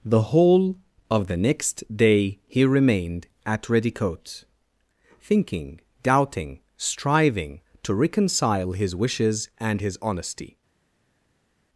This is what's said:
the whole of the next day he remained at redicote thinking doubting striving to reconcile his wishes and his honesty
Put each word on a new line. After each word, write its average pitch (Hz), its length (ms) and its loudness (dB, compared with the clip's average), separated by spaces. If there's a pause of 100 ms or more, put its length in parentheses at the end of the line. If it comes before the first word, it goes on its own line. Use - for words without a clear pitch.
the 110 180 4
whole 180 560 4 (340)
of 107 160 0
the 90 100 -4
next - 460 -2 (120)
day 104 520 4
he 131 180 2
remained 107 640 0 (180)
at 107 180 -4
redicote 113 840 -4 (760)
thinking 95 580 -2 (220)
doubting 127 600 -2 (140)
striving 120 880 -2 (220)
to 107 100 -4
reconcile 113 800 0
his 92 240 -2
wishes 110 540 -2 (100)
and 110 200 -4
his 95 220 -6
honesty 92 560 -8 (1200)